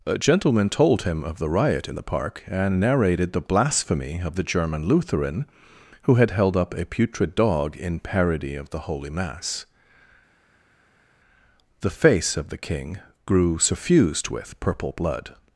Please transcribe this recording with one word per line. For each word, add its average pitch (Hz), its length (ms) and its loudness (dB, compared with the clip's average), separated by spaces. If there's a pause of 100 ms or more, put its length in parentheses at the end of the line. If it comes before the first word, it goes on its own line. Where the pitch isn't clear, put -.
A 92 120 -2
gentleman 131 520 4
told 147 340 4
him 80 200 -2
of 78 140 -8
the 78 120 -4
riot 92 380 0
in 65 100 -8
the - 80 -10
park, - 440 -6
and 95 320 0
narrated 92 540 2
the 90 80 -2
blasphemy 87 800 0
of 80 140 -6
the 92 80 -2
German 80 420 -2
Lutheran, 92 600 0 (580)
who 131 120 6
had 117 160 6
held 95 240 2
up 90 180 0
a 85 120 -4
putrid 107 500 -2
dog 78 400 2
in 85 240 -6
parody 80 560 0
of 71 140 -12
the 80 100 -8
Holy 71 300 -8
Mass. 80 560 -8 (2250)
The 90 100 0
face 110 440 4
of 76 140 -6
the 73 80 -10
King 76 400 -8 (300)
grew 87 320 4
suffused 98 720 2
with - 280 -10
purple 80 340 -4
blood. 73 420 -6 (220)